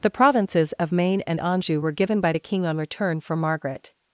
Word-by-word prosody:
The 215 - +3
provinces 205 - +3
of 170 -2 -3
Maine 180 +2 +2
and 165 -1 -2
Anjou 175 -3 0
were 160 +1 -1
given 195 +7 0
by 170 -3 +2
the 165 0 0
king 185 +2 -3
on 160 -1 -1
return 160 +2 -3
for 160 +1 -4
Margaret. 155 -4 -4
170 Hz, 215 wpm, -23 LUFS, 160-195 Hz, -, The